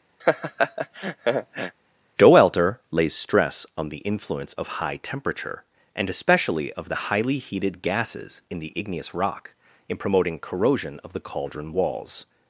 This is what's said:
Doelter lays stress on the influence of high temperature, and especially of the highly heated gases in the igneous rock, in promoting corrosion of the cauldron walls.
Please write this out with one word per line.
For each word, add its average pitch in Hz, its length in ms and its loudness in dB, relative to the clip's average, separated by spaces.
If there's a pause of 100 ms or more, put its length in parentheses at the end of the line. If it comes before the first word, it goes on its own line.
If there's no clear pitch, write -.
(2250)
Doelter 101 640 8 (100)
lays 80 240 0
stress - 500 0 (120)
on 78 140 -4
the 73 120 -12
influence 85 520 -6
of - 280 -8
high 73 160 -4
temperature, - 720 -8 (280)
and 101 140 -2
especially 92 640 2
of - 160 -10
the - 240 -4
highly 120 260 2
heated 95 440 -4
gases - 580 -4 (100)
in 90 100 -6
the 78 140 -8
igneous 87 400 -6
rock, 90 400 -4 (360)
in 101 80 -4
promoting 87 420 2
corrosion 92 640 -2
of - 80 -14
the - 80 -6
cauldron 76 540 -8
walls. 76 520 -6 (240)